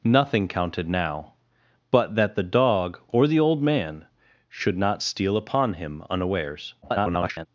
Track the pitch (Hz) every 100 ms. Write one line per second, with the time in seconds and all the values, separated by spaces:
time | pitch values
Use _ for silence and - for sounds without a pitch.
0 | 117 127 143 113 92 92 87 92 85 90
1 | 82 76 - _ _ _ _ _ _ 123
2 | 92 107 107 104 90 120 131 101 90 -
3 | _ 117 147 156 156 160 147 147 80 78
4 | - _ _ _ _ - 110 90 101 104
5 | - - 98 107 107 135 127 82 78 76
6 | - 92 90 95 73 76 - - - 101
7 | 104 87 87 - -